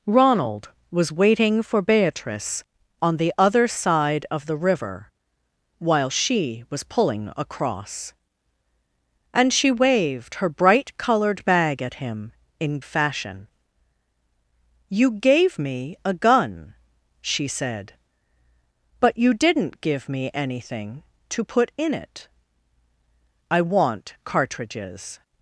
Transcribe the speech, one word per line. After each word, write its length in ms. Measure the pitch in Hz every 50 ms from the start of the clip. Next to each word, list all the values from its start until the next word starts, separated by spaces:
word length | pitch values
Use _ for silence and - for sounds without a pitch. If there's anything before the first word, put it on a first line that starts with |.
| _
Ronald 600 | 202 208 254 262 269 247 190 135 113 107 104 - - _ _ _ _
was 220 | - 175 170 -
waiting 500 | 156 165 196 208 226 - 226 214 214 226
for 220 | 220 - - 214 180
Beatrice 800 | - 220 214 196 160 - - - 120 107 107 - - - - - _ _ _ _ _ _ _ 170
on 140 | 170 165
the 140 | 156 165 170 -
other 300 | - 190 202 196 240 240
side 580 | 226 - - - 190 165 156 147 147 151 151 - -
of 160 | 156 151 -
the 100 | - 156
river 540 | 147 170 185 185 - 117 101 95 95 104 _ _ _ _ _ _ _ _ _ _ _ _ _ _
while 320 | _ 170 165 160 147 135 131
she 540 | - - - - 254 220 165 123 113 117 120 _
was 120 | 143 143 -
pulling 480 | _ - 247 220 151 107 104 107 101 -
across, 760 | - 151 _ - - 160 127 104 92 101 - - - - - _ _ _ _ _ _ _ _ _ _ _ _ _ _ _ _ _ _ _ _ _ _ _ _
and 220 | - 240 254 262 247
she 160 | - - 269
waved 680 | 254 233 254 262 262 226 175 143 131 123 - - -
her 140 | - 196 175
bright 480 | 143 - 175 185 208 233 - - _
coloured 480 | - - - 233 208 214 208 202 - -
bag 380 | 202 180 175 165 156 143 123 131
at 120 | 123 -
him 360 | - 139 120 110 107 104 113 _ _ _ _ _ _
in 200 | 160 147 147 143
fashion. 720 | - - - 160 147 147 143 - - 101 95 95 101 _ _ _ _ _ _ _ _ _ _ _ _ _ _ _ _ _ _ _ _ _ _ _ _ _ _ _ _ _
"You 220 | 190 202 254 269
gave 480 | 220 202 - 262 277 320 359 370 - -
me 380 | 147 139 131 127 127 139 131 _
a 120 | _ 196 190
gun," 600 | 165 - 226 254 254 170 113 92 85 80 - - _ _ _ _ _ _ _ _ _
she 260 | - - - - 147
said, 460 | 131 - - 143 123 117 104 98 107 _ _ _ _ _ _ _ _ _ _ _ _ _ _ _ _ _ _ _ _ _ _
"but 180 | 247 233 - -
you 160 | 240 247 247
didn't 480 | 214 311 330 349 311 196 135 - _
give 260 | - 160 143 131 - -
me 220 | 139 131 131 131
anything 680 | - 143 143 131 127 123 - - 131 110 104 104 117 147 _ _ _ _ _ _
to 160 | - - 220
put 280 | - - 247 240 - _
in 160 | - 311 330
it. 360 | 262 - 80 _ _ - - _ _ _ _ _ _ _ _ _ _ _ _ _ _ _ _ _ _ _ _ _ _ _ _ _
I 100 | 160 175
want 540 | 175 170 196 196 160 127 110 92 _ - - _ _
cartridges." 960 | - - 170 135 - - - 120 107 - 113 98 92 90 92 - - - - _ _ _ _